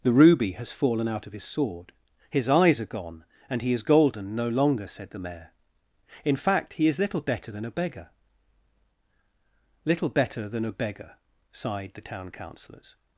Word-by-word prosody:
'The 125 - +4
ruby 135 - +8
has 120 +3 -9
fallen 115 -5 0
out 110 -2 -5
of 105 - -16
his 105 - -10
sword, 105 - -4 0.4
his 135 -3 -1
eyes 160 -2 +6
are - - -5
gone, 85 -7 -10 0.3
and 125 -3 -3
he 125 +1 0
is 120 -3 -2
golden 115 -10 +4
no 120 0 -1
longer,' 130 -4 +1
said 100 0 -13
the 105 - -11
Mayor; 85 -3 -11 0.7
'in 145 -2 +3
fact, 195 +8 0
he 155 -2 +2
is 155 - +1
little 195 -3 -1
better 125 -5 -4
than 105 0 -8
a 115 - -8
beggar!' 175 0 -6 1.8
'Little 165 +2 +1
better 125 -6 -1
than 115 +1 -4
a 110 - -4
beggar,' 105 -4 -8 0.3
sighed 100 -1 -7
the - - -14
Town 90 -1 -11
Councillors. - - -16
120 Hz, 180 wpm, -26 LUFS, 105-145 Hz, 1.8 s, ruby